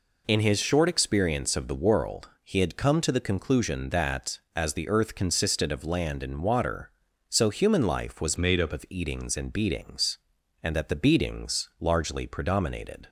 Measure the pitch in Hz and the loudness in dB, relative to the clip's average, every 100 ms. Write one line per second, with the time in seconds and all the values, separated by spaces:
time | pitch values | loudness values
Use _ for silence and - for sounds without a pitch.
0 | _ _ - 107 107 104 - 143 170 170 | _ _ 0 2 4 2 4 4 4 2
1 | - 104 90 73 - 78 64 67 87 101 | 2 2 2 0 -2 -4 -4 0 2 2
2 | 52 50 - _ - 95 90 - 131 160 | 0 -8 -16 _ -4 0 0 2 2 2
3 | 156 127 - 95 - 131 98 67 65 87 | 2 -2 -2 -4 2 2 2 -2 -2 0
4 | 73 67 - - _ - 78 87 78 107 | 0 -2 -6 -12 _ -4 -2 -2 0 0
5 | 110 - 92 - 98 - 76 71 76 87 | 0 -2 -2 0 0 0 -2 -2 -2 -2
6 | 80 69 65 69 90 120 73 50 - _ | -2 -4 -6 -4 0 0 0 -4 -12 _
7 | _ _ _ - 107 - 208 208 101 64 | _ _ _ 0 0 2 2 4 2 0
8 | 58 - 80 - 90 90 82 71 - 92 | -4 -4 -4 0 2 2 0 -4 -8 -6
9 | 76 64 64 - 67 98 104 62 - - | -4 -4 -4 -6 -4 -2 -2 -2 -6 -4
10 | - - _ _ _ _ 82 78 76 76 | -4 -4 _ _ _ _ -2 -2 -2 2
11 | 139 156 57 57 57 - - _ 82 85 | 4 4 2 -4 -6 -6 -6 _ 2 2
12 | 80 67 64 - 76 98 80 57 - - | 2 -4 -6 -4 0 0 0 -4 -10 -14
13 | - | -16